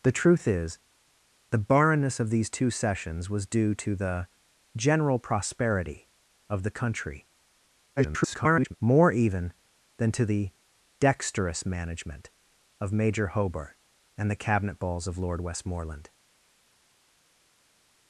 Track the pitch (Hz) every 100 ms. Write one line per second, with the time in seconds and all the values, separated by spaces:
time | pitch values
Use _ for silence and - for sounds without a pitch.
0 | 131 123 170 175 - 90 82 - _ _
1 | _ _ _ _ _ 113 101 135 156 156
2 | 139 - 110 113 107 - 127 - 113 95
3 | - 82 90 104 98 113 107 104 - 95
4 | 95 90 90 _ _ _ _ 110 123 156
5 | 147 127 - 104 - - 117 98 80 69
6 | _ _ _ _ _ 101 98 - 117 110
7 | - 71 _ _ _ _ _ _ _ -
8 | 131 76 - - 156 165 262 - 113 139
9 | 170 117 113 92 87 - _ _ _ -
10 | 113 - 107 104 101 _ _ _ _ _
11 | 139 - - - 90 - 95 90 82 85
12 | - 73 - _ _ _ _ _ 101 107
13 | 110 107 98 110 98 82 73 _ _ _
14 | _ - 104 101 - 104 101 85 92 87
15 | 87 90 90 85 87 85 95 87 80 73
16 | 78 _ _ _ _ _ _ _ _ _
17 | _ _ _ _ _ _ _ _ _ _